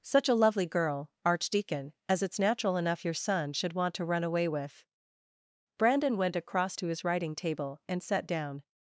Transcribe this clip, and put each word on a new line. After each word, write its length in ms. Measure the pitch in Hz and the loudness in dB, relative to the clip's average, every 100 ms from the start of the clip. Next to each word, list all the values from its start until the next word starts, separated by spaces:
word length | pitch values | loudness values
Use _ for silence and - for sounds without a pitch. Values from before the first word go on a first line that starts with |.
Such 260 | - 277 269 | 4 2 4
a 80 | |
lovely 300 | 233 220 208 | 4 4 4
girl, 460 | 180 180 165 143 151 _ | 0 0 0 -2 -8 _
Archdeacon, 680 | 175 175 - 208 - 147 143 _ - | 0 0 0 -2 0 -6 -6 _ -2
as 140 | 190 | 0
it's 160 | 190 - | 0 0
natural 380 | 202 233 208 180 | 0 2 0 2
enough 280 | 170 170 | 0 0
your 80 | 170 | -2
son 400 | 160 - 190 143 | -4 -2 -2 -2
should 200 | 143 180 | -4 -4
want 200 | 175 180 | -2 -2
to 100 | - | -2
run 180 | 170 170 | -2 0
away 240 | 170 170 170 | 0 0 0
with." 380 | 151 143 - _ _ _ _ _ _ _ _ _ - | -2 -6 -12 _ _ _ _ _ _ _ _ _ 2
Brandon 400 | 226 277 285 208 | 4 4 2 2
went 180 | 185 | 0
across 420 | 175 - 190 185 | -2 -2 -2 -2
to 120 | - 175 | -2 -4
his 160 | 165 | -2
writing 320 | 175 175 165 | -2 -2 -2
table 460 | 156 165 156 139 139 - | -4 -4 -2 -4 -8 -6
and 140 | 180 | -6
sat 240 | - 190 170 | -2 -4 -2
down. 360 | 165 147 143 _ _ | -4 -4 -8 _ _